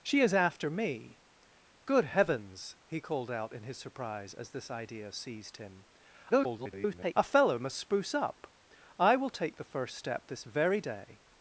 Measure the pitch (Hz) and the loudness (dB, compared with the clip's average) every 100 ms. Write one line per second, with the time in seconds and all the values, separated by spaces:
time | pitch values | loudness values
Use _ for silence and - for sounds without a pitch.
0 | - 277 233 190 180 - 151 170 214 117 | 4 6 6 6 4 2 -4 0 -2 -4
1 | 120 - _ _ _ _ _ _ - 269 | -10 -20 _ _ _ _ _ _ 2 2
2 | 147 190 196 127 101 92 - - _ 160 | 4 2 4 2 -4 -14 -16 -18 _ -10
3 | - 147 120 117 110 123 110 127 135 - | -4 -4 -2 -6 -6 -8 -12 -12 -12 -8
4 | 117 107 98 - - 135 - 120 113 113 | -6 -6 -8 -12 -10 -10 -8 -10 -8 -10
5 | 104 - - 110 101 - 101 95 - _ | -10 -10 -10 -12 -14 -16 -16 -16 -20 _
6 | - - - 254 277 107 131 190 208 123 | -20 -20 2 2 2 -4 -8 -4 -4 -2
7 | 180 - - 277 247 120 131 - - 202 | 0 2 4 6 6 4 -2 -6 -2 -2
8 | 185 294 - - - _ _ - - - | 0 -2 -2 -6 -20 _ _ -20 -20 4
9 | 185 262 262 - 156 - 139 139 123 - | 6 6 2 -4 -6 -6 -8 -4 -4 -6
10 | 139 120 - 135 120 147 170 208 143 104 | -6 -6 -6 -12 -4 0 2 2 -2 -10
11 | 98 - _ _ | -12 -20 _ _